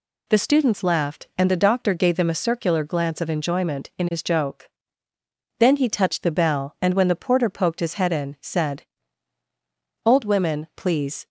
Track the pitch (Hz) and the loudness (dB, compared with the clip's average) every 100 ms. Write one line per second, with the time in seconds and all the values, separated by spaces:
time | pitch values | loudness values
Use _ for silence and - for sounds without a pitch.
0 | _ _ _ 214 - 294 285 208 185 165 | _ _ _ 0 4 2 2 0 0 0
1 | 143 - - - 185 185 202 240 - 175 | -2 -8 -12 -2 0 4 2 2 -2 2
2 | 180 170 170 165 - 233 190 160 151 170 | 0 2 0 -2 -4 -2 0 0 0 -2
3 | 170 160 160 156 151 180 175 139 - - | -2 -2 -4 -2 -2 -2 -2 -4 -8 -6
4 | 175 170 - 165 143 - - _ _ _ | -4 -4 0 0 0 -6 -20 _ _ _
5 | _ _ _ _ _ _ 240 277 247 - | _ _ _ _ _ _ 2 4 0 0
6 | 190 - 175 156 165 143 139 _ 180 185 | -2 0 -2 0 0 0 -4 _ 0 2
7 | 185 175 - 254 233 - 175 - 165 - | 2 0 0 0 0 0 -2 0 -6 -2
8 | 180 160 139 143 - 180 151 165 _ _ | -2 -2 -4 -10 -6 -2 -2 -6 _ _
9 | _ _ _ _ _ _ _ _ _ _ | _ _ _ _ _ _ _ _ _ _
10 | 226 269 220 202 175 151 156 - 185 160 | 2 2 2 0 0 -2 -8 -6 -2 -2
11 | 143 - - | -2 -6 -10